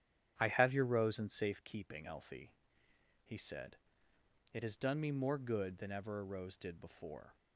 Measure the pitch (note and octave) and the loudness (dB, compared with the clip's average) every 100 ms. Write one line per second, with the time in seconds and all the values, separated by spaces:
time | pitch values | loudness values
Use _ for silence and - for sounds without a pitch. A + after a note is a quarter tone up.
0 | _ _ _ - A2 - C3 C3+ B2+ A#2+ | _ _ _ 0 2 6 6 6 4 6
1 | A2 G#2+ G#2+ - G#2 G2 - G#2+ G2 D2+ | 4 2 -2 0 0 0 -8 -8 -8 -10
2 | D#2+ D2+ - C2 C#2 _ _ _ _ _ | -8 -8 -10 -12 -14 _ _ _ _ _
3 | _ _ - G#2+ - C#2+ B1+ - _ _ | _ _ -10 -6 -4 -4 -8 -14 _ _
4 | _ _ _ _ - A#2 A2+ - C3+ D3 | _ _ _ _ -10 -4 -4 0 0 2
5 | D3+ C#3 C3 C#3+ A#2+ A2 F#2+ F#2 G2+ G2+ | 0 2 2 0 2 2 2 -4 -4 -4
6 | G2+ G#2 G2 F#2+ F2+ - - E2+ G2 - | -4 -4 -4 -4 -6 -6 -8 -6 -14 -10
7 | E2+ C#2+ C2+ - _ | -10 -10 -12 -20 _